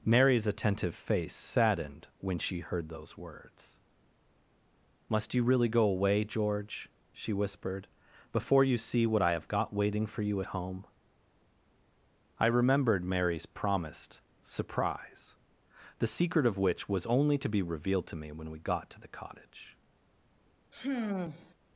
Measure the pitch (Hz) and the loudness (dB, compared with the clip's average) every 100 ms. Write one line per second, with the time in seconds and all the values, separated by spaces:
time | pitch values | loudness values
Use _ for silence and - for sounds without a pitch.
0 | 113 117 135 123 104 - 107 101 92 - | 4 6 6 4 2 0 0 0 -4 -6
1 | - 101 82 - - 127 113 87 73 73 | -2 -2 -2 -8 -2 2 2 0 -4 -10
2 | - _ 95 87 - 90 80 90 80 80 | -20 _ -4 -2 -4 -6 -4 -6 -6 -12
3 | 78 - 85 76 - - - _ _ _ | -14 -14 -14 -14 -20 -20 -20 _ _ _
4 | _ _ _ _ _ _ _ _ _ _ | _ _ _ _ _ _ _ _ _ _
5 | _ 107 - 127 120 127 120 117 107 92 | _ -2 0 0 4 4 4 4 4 4
6 | 98 104 110 110 107 104 104 - - _ | 4 2 0 -2 0 -2 -6 -12 -14 _
7 | _ - - 101 101 - 98 98 - _ | _ -10 -4 -2 -2 -4 -6 -6 -10 _
8 | _ - - 113 - 135 135 120 - 120 | _ -20 -4 -4 4 6 6 2 2 2
9 | 113 107 87 82 - 104 110 101 104 104 | 4 4 4 2 -2 -2 -2 0 2 0
10 | 107 - 104 98 95 92 92 92 - _ | -4 -2 -2 -2 -2 -4 -6 -8 -12 _
11 | _ _ _ _ _ _ _ _ _ _ | _ _ _ _ _ _ _ _ _ _
12 | _ _ _ _ 113 120 123 139 123 98 | _ _ _ _ 2 4 4 4 2 0
13 | 90 92 90 82 - - 104 98 80 - | 0 0 0 -2 -8 -4 -2 -2 -4 -12
14 | - - _ _ - - - - 90 78 | -16 -20 _ _ -10 -8 -4 -2 -2 -4
15 | - - - _ _ _ _ - - _ | -12 -20 -20 _ _ _ _ -20 -20 _
16 | 113 - 170 170 123 98 95 85 - 98 | -2 0 2 2 2 2 2 0 -2 -2
17 | 113 123 147 147 120 104 87 80 90 95 | 2 2 2 2 0 0 0 -2 0 -2
18 | - 80 76 76 80 78 82 85 - - | -2 -10 -8 -10 -10 -8 -4 -4 -4 -20
19 | - - - - - - - _ _ _ | -18 -14 -14 -16 -20 -20 -20 _ _ _
20 | _ _ _ _ _ _ _ - 262 254 | _ _ _ _ _ _ _ -8 -4 -2
21 | 214 190 170 - - _ _ | -2 -4 -4 -10 -20 _ _